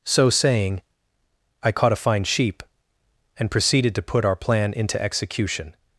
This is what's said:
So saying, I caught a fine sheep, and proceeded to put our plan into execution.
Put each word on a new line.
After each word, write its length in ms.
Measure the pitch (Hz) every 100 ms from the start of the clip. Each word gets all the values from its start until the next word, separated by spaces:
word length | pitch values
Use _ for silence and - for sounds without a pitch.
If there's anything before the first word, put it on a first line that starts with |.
So 260 | - - 127
saying, 520 | - 143 117 98 95 _ _ _ _ _ _ _ _
I 80 | 117
caught 220 | - 120
a 40 | 107
fine 280 | - 107
sheep, 400 | 95 - 117 - - _ _ _ _ _ _ -
and 120 | 107
proceeded 460 | 110 - 139 123 101
to 60 |
put 240 | - 123 104
our 100 | 92
plan 380 | - 110 104
into 280 | 113 107 -
execution. 720 | 101 - 95 - 98 - 78 - _